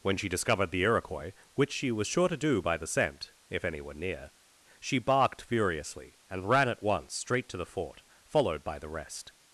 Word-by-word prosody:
When 95 -1 +1
she 100 +2 -2
discovered 95 0 +2
the 90 - 0
Iroquois, - - +1 0.2
which 140 +1 +2
she 140 -3 -1
was 105 -3 -1
sure 175 - +4
to 170 -2 -3
do 150 -1 +2
by 85 0 +1
the 80 -1 -8
scent, 80 - 0 0.2
if - - -4
any 75 - -3
were 70 0 -12
near, 85 +6 -6 0.5
she 135 - 0
barked 135 +2 +3
furiously, 100 -10 -2
and 95 0 -7
ran 135 0 +6
at 115 - -5
once 100 -9 -1
straight 125 0 -1
to - - -8
the - - -5
fort, - - -8 0.2
followed - - +1
by - - -6
the - - -12
rest. 80 0 -9
100 Hz, 210 wpm, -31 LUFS, 85-130 Hz, 0.5 s, ran